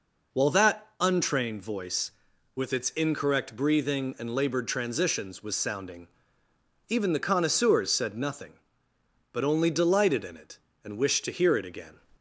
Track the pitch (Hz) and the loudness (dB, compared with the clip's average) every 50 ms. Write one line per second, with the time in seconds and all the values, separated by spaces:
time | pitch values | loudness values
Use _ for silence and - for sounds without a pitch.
0 | _ _ _ _ _ _ _ 127 135 147 135 190 214 214 - - - _ _ _ | _ _ _ _ _ _ _ 2 2 4 6 6 6 6 4 2 -12 _ _ _
1 | 175 185 185 180 - - 147 135 123 113 110 104 101 110 104 98 92 90 - - | 2 2 4 2 2 2 0 0 0 -2 -4 -8 -6 -6 -6 -6 -6 -4 -4 -4
2 | - - _ _ _ _ _ _ _ _ _ 131 131 - 135 123 - - - 160 | -6 -6 _ _ _ _ _ _ _ _ _ -6 -4 -2 -2 -2 -2 -4 -2 0
3 | 160 160 151 - 143 143 139 135 131 - 117 107 139 151 151 151 127 143 143 135 | 0 0 0 0 0 2 2 0 -2 -4 -6 -2 0 2 2 2 2 0 -2 -2
4 | 135 131 - - 120 117 117 131 143 139 123 127 120 - - 131 120 117 117 127 | -4 -4 -6 -6 -6 -4 -2 0 0 0 0 -2 -2 -2 -4 -4 -4 -4 -2 0
5 | 180 156 - - 101 95 92 - - 107 98 - - 123 107 98 95 90 87 87 | 0 0 0 -4 -6 -8 -12 -12 -8 -6 -4 -4 -2 -4 -4 -4 -8 -10 -12 -14
6 | 85 _ _ _ _ _ _ _ _ _ _ _ _ _ _ _ _ - 220 240 | -18 _ _ _ _ _ _ _ _ _ _ _ _ _ _ _ _ -4 -2 0
7 | 208 190 160 135 - 185 196 180 170 151 - - 240 233 180 123 98 90 - - | 0 0 0 0 0 2 2 2 2 2 0 2 4 4 4 4 2 0 -2 -2
8 | 123 107 98 113 135 143 139 - 90 76 80 _ _ _ _ _ _ _ _ _ | -2 -4 -4 -4 -6 -6 -6 -10 -16 -18 -20 _ _ _ _ _ _ _ _ _
9 | _ _ _ _ _ _ - 120 123 143 156 160 165 170 151 165 170 170 190 202 | _ _ _ _ _ _ -4 -2 0 0 2 2 2 2 2 2 2 4 4 4
10 | 208 190 143 113 104 90 82 80 76 _ - _ _ _ _ _ _ 104 104 104 | 4 4 2 0 -2 -6 -14 -16 -18 _ -20 _ _ _ _ _ _ -10 -2 0
11 | 131 143 - - - 127 104 - 180 175 147 110 92 92 82 - 82 78 - - | 0 2 0 0 -2 -4 -2 2 2 4 4 2 0 -6 -12 -12 -14 -16 -20 -20
12 | _ _ - _ | _ _ -20 _